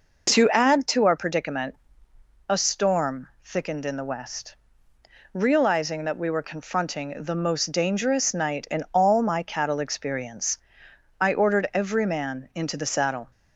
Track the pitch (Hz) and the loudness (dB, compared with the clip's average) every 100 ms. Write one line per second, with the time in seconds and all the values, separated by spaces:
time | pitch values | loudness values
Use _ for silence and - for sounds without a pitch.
0 | _ _ - - 233 220 254 285 - 254 | _ _ 2 4 6 6 6 4 2 4
1 | 202 165 175 165 - 139 131 - _ - | 4 4 0 -2 -2 -6 -6 -10 _ -20
2 | - - - _ - 196 - - 196 180 | -20 -20 -20 _ -4 0 0 0 2 2
3 | 143 131 127 _ - 185 170 151 143 135 | 0 -4 -12 _ -6 -6 -4 -6 -4 -6
4 | 135 123 127 - - - _ _ _ _ | -6 -8 -8 -12 -14 -20 _ _ _ _
5 | _ - - 180 226 302 240 170 156 156 | _ -20 -12 -2 2 4 4 2 0 -4
6 | 156 156 165 160 151 156 - 180 170 151 | -4 -2 -2 -2 -4 -12 -4 -2 -2 -6
7 | 143 143 147 170 170 160 - 165 175 196 | -8 -8 -4 -2 0 -2 -2 -2 0 0
8 | 240 269 262 180 156 147 - 160 - 185 | 0 0 -2 -2 -2 -4 -4 -6 0 2
9 | 190 220 226 170 170 160 151 147 143 - | 4 4 2 -2 -4 -2 0 0 -4 -4
10 | 143 135 123 113 - - _ _ - - | -4 -6 -8 -6 -6 -6 _ _ -20 -20
11 | _ _ 190 185 208 202 190 196 196 220 | _ _ 0 4 4 4 0 -2 0 0
12 | 208 160 139 131 131 165 165 147 151 - | 0 0 -2 -6 -10 -6 -4 -4 -2 0
13 | 139 131 113 _ _ | 0 0 -10 _ _